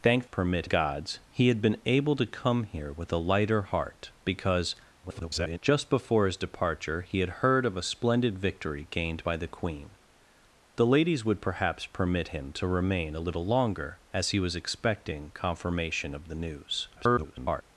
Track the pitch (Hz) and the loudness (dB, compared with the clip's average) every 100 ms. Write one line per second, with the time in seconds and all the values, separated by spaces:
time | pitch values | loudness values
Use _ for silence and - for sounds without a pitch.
0 | 123 123 - - 90 87 - 87 78 71 | 4 4 0 0 2 2 2 2 2 -2
1 | 80 - - - 123 113 107 - - 131 | -8 -12 -10 4 4 6 4 2 2 2
2 | 143 143 117 - 135 120 110 85 73 73 | 2 0 0 0 0 2 -2 -6 -8 -8
3 | 85 85 85 98 107 110 95 87 69 - | -2 0 2 2 4 0 0 -2 -2 -8
4 | - - - 95 98 90 87 - - _ | -18 -6 -4 -2 0 2 0 -6 -16 _
5 | 92 - 82 82 80 85 - 143 - 131 | -14 -10 -8 -4 -4 0 2 2 2 -2
6 | - 113 98 87 90 - 87 78 - 82 | 4 4 4 0 -8 -2 -2 -2 -4 -6
7 | 87 95 90 - 131 131 123 92 - - | -2 -2 -2 0 2 4 2 -2 -6 -2
8 | 117 120 120 92 95 - 80 73 76 87 | 2 2 2 0 -4 -2 -6 -6 -4 -4
9 | 82 80 85 82 82 - 90 73 71 - | -2 -4 -4 -4 -6 -6 -6 -6 -12 -20
10 | _ _ _ _ _ _ _ - 117 139 | _ _ _ _ _ _ _ 2 4 6
11 | 165 151 110 101 - 90 92 80 - - | 4 2 0 0 0 0 -2 -2 -10 -2
12 | 90 90 80 78 69 - 92 90 92 92 | 2 2 -2 -6 -8 -4 0 2 2 0
13 | 78 80 85 85 87 123 120 87 71 - | -2 -4 -4 -2 0 2 2 -2 -8 -10
14 | _ 95 - 101 90 85 - - 113 104 | _ -2 0 0 0 -2 -6 -2 -2 -2
15 | - 76 76 - 92 85 90 87 82 - | -6 -8 -10 -4 -4 -2 -2 -2 -2 -4
16 | 78 71 82 80 82 73 - - - - | -6 -10 -10 -6 -6 -8 -8 -8 -8 -2
17 | 120 120 73 - 64 73 - | 2 2 0 -6 -4 -4 -6